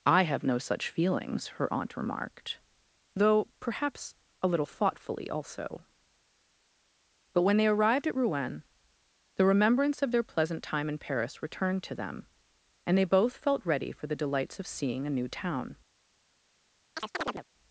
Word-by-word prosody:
"I 185 +2 +8
have 155 -6 -1
no 125 -2 +3
such 125 - -2
feelings," 175 +3 -1
her - - 0
aunt - - -3
remarked, - - -5 0.5
though, 215 +1 +5
perhaps, 285 +4 -4 0.3
a 185 - +4
little 165 -4 +2
thoughtfully - - -2
also. - - -7 1.5
But 175 - +5
when 200 +3 +5
they 215 0 +6
arrived 220 +8 +4
at 310 - -1
Rouen, 140 - -1 0.7
the 190 - +5
remembrance 240 +10 +5
of 270 -3 +1
their 235 -1 +3
pleasant 160 -4 -1
time 150 0 -2
in 150 0 -3
Paris 130 -3 -3
returned 185 +3 -2
to - - -7
them, - - -8 0.6
and 180 +2 +4
they 190 - +5
both 195 +7 +4
felt 280 -8 0
ready 150 -5 0
for 150 - -9
the 150 - -2
delights 140 +2 -2
of 190 - -7
seeing 135 0 -3
a 145 -2 -1
new 125 0 -1
town. 160 -7 -5
185 Hz, 150 wpm, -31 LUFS, 150-215 Hz, 1.5 s, I